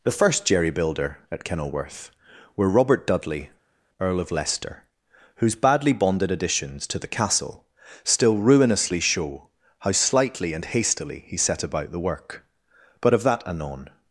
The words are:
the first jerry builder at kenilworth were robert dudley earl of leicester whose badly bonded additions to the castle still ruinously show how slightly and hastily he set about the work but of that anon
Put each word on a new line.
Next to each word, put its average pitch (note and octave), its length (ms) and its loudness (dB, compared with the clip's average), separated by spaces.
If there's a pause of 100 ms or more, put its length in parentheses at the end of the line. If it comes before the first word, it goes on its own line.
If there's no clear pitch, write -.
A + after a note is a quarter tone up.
the B2 80 2
first F#3+ 340 -2
jerry E2+ 260 2
builder D2 480 -4 (120)
at - 140 -10
kenilworth C#2+ 680 -8 (460)
were G2 140 2
robert B2+ 360 4
dudley D#2 440 -2 (500)
earl F#2 180 0
of F2 140 -4
leicester - 520 -6 (520)
whose A2+ 200 2
badly C#3+ 360 4
bonded F#2+ 400 2
additions C#2+ 540 -4
to - 120 -8
the - 100 -8
castle - 580 -4 (360)
still A2 360 4
ruinously A2+ 600 4
show D2 500 -4 (300)
how G2 120 -2
slightly A#2+ 640 0
and E2 100 -6
hastily D2+ 640 -4
he - 80 -8
set - 280 -2
about D2+ 280 -4
the F2 80 -4
work - 460 -6 (560)
but A#2+ 100 6
of A2+ 120 2
that B2 220 0
anon D2 440 -8 (200)